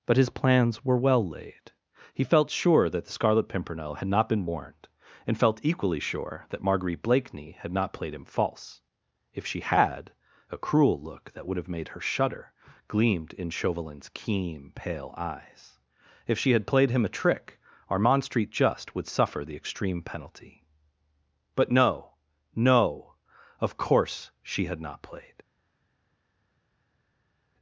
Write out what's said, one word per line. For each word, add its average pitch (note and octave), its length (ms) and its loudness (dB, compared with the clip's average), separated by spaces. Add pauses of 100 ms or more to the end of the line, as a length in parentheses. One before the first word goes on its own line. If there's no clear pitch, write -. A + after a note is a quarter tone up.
But A#2 120 4
his B2+ 120 6
plans B2+ 540 2
were B2+ 140 2
well B2 300 4
laid. D#2+ 440 -12 (420)
He C3 100 -2
felt D3+ 260 4
sure C#3 400 4
that E2+ 160 -4
the - 60 -16
Scarlet G#2+ 360 2
Pimpernel D#2+ 480 -6
had G2 120 -6
not G#2 200 4
been G#2 180 0
warned, E2 440 -8 (400)
and A2 120 -2
felt A2+ 260 2
equally G2+ 340 0
sure - 500 -8
that - 140 -10
Marguerite F#2 400 0
Blakeney A2+ 560 -2
had F2 140 -8
not F#2+ 200 -2
played D#2 220 -8
him C#2+ 100 -14
false. - 560 -6 (520)
If F#2+ 120 -8
she - 160 -6
had... D#2+ 520 0 (380)
a - 60 -8
cruel A#2+ 440 2
look, - 320 -14
that - 140 -12
would F2+ 100 -2
have F2 120 -6
made E2 200 -6
her - 120 -14
shudder, - 520 -4 (340)
gleamed G#2 480 0
in E2+ 160 -6
Chauvelin's D#2+ 580 -4
keen, E2+ 640 -6
pale D2+ 440 -8
eyes. - 600 -10 (480)
If A2+ 100 0
she C3 140 2
had A2 160 2
played C3+ 220 4
him A#2+ 140 2
a F#2+ 60 0
trick, - 480 -2 (300)
Armand A#2+ 360 2
Street - 260 -2
Just - 440 -2
would F2+ 140 -6
suffer - 360 0
the D2+ 120 -10
extreme F2+ 460 -4
penalty. - 640 -14 (880)
But C3 180 2
no, A2+ 400 2 (420)
no! A2+ 600 4 (440)
of - 200 -2
course - 560 0 (100)
she - 240 -4
had D#2+ 140 -6
not D2+ 200 -10
played - 340 -18 (2250)